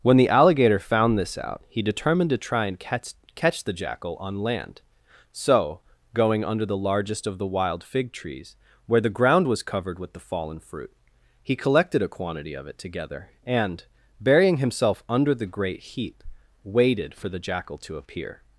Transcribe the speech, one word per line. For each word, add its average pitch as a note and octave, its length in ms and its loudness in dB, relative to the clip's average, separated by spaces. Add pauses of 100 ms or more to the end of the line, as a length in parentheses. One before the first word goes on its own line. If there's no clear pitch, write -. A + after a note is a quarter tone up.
When B2+ 140 8
the B2+ 120 6
Alligator B2+ 500 6
found A2+ 400 2
this - 180 -6
out, - 320 -10
he A#2 140 -6
determined D#3+ 480 0
to B2 60 2
try A2+ 280 -4
and F#2+ 140 -6
catch - 340 -8 (220)
catch - 300 -2
the G#2 80 -4
Jackal E2+ 460 -8
on G2 220 -6
land; G#2 400 -6 (500)
so, F2 500 0 (340)
going A2 280 2
under G#2+ 220 -2
the G2 180 -4
largest G2+ 440 -2
of F#2+ 100 -6
the G2 80 -4
wild F#2 380 -2
fig B2+ 280 -4
trees, - 440 -14 (320)
where A#2 140 6
the G#2+ 120 0
ground C#3 340 6
was A#2 160 0
covered F#2 380 -6
with F2+ 140 -12
the F2 120 -16
fallen D#2+ 340 -6
fruit, - 340 -14 (480)
he C3+ 120 -4
collected C#3+ 480 2
a F#2+ 60 -2
quantity D#2+ 460 -8
of C2+ 120 -12
it C#2+ 120 -14
together, D#2+ 500 -10 (160)
and, G#2+ 400 -2 (380)
burying E3 340 6
himself B2 540 0
under C#3 240 4
the A#2 120 -4
great F#2 340 -4
heap, - 440 -10 (400)
waited G#2 500 2
for - 140 -10
the F2+ 120 -6
Jackal F2 360 -6
to - 220 -12
appear. - 420 -12 (180)